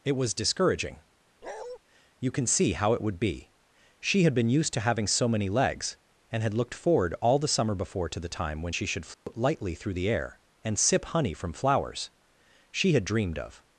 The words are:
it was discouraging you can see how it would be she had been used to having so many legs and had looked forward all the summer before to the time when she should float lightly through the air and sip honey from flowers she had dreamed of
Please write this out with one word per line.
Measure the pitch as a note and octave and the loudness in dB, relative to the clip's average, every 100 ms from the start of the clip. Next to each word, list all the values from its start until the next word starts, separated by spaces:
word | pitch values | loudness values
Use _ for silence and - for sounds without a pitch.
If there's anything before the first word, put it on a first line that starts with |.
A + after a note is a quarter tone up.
it | C#3 | 0
was | C3 B2 | 0 0
discouraging | - G#2+ - F#3 F2+ C#2+ B1+ _ _ _ _ - G#4+ A#4+ B4 _ _ _ _ | 0 -2 2 2 2 -4 -8 _ _ _ _ -14 -12 -12 -14 _ _ _ _
you | B2+ | -4
can | C3 A#2+ | -2 0
see | - D#3+ | 2 2
how | D#2+ G#2 | 2 2
it | A#2 | 2
would | G#2+ F2+ | 0 0
be | G#2+ - - _ _ _ _ _ | -2 -2 -12 _ _ _ _ _
she | - G3+ | 0 4
had | E3 | 4
been | B2 A#2 | 4 2
used | C#3 D#3+ | 2 0
to | B2+ | 0
having | A2 A2+ G2+ | 0 0 0
so | - B2 | 0 2
many | A2 G2 | 2 0
legs | G#2+ A2 - - - _ _ _ | 2 0 -2 -10 -10 _ _ _
and | A2+ | -2
had | A2 | 0
looked | A2 A#2+ | 0 -4
forward | - F3 D#3 F2+ | -2 2 4 2
all | - A#2 C#3+ | 2 2 4
the | D3 | 2
summer | - A2 | 0 0
before | F#2+ F#2+ G2 E2 | 0 -4 -2 -4
to | - | -4
the | E2 | -8
time | - D#2+ D#2 | -4 -4 -4
when | E2+ | -4
she | D#2+ | -4
should | G#2 - | -4 -4
float | D#2+ - - - | -8 -14 -12 -2
lightly | B2+ D#3 G2 | 0 0 -4
through | D#2+ G#2+ | -4 -4
the | F2+ F#2 | -2 0
air | G#2 B1+ - _ _ | 0 -2 -12 _ _
and | A2+ G#2 | -4 0
sip | - F#3 - | 2 2 0
honey | E3 A#2+ | -2 -2
from | D2+ F2+ | -2 -8
flowers | D#2 C3 C3 B1+ - - _ _ _ _ _ _ | -2 2 2 0 -8 -12 _ _ _ _ _ _
she | - F#3+ | 0 4
had | C#3+ | 4
dreamed | F#2 A2 F#2+ D2+ | 2 0 0 -4
of | A1+ - _ | -8 -14 _